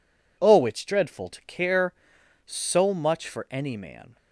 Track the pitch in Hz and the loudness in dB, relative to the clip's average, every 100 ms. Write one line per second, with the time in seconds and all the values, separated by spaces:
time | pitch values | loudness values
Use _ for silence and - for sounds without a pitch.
0 | _ _ _ _ 202 202 120 - - 202 | _ _ _ _ 8 8 6 -4 -4 -2
1 | 165 - 92 - - - 180 185 180 _ | -2 -6 -14 -14 -18 -6 0 0 0 _
2 | _ _ _ _ _ - - 175 196 185 | _ _ _ _ _ -10 0 2 2 0
3 | 151 165 - - - 131 143 110 85 58 | -2 -2 -6 -12 -10 -8 -6 -8 -12 -18
4 | - _ _ | -20 _ _